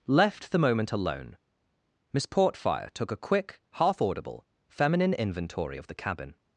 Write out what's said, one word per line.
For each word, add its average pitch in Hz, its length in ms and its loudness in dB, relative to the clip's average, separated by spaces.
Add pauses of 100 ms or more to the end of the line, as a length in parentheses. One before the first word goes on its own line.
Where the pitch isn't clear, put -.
Left 180 440 2
the 190 60 2
moment 120 340 2
alone, 76 460 -4 (720)
Miss 139 140 -2
Portfire 92 680 0
took - 200 -6
a 107 40 -2
quick, - 460 -2 (120)
half 185 280 2
audible, 78 440 -4 (220)
feminine 175 460 2
inventory 85 680 -4
of - 120 -12
the - 80 -12
cabin. 73 400 -8 (200)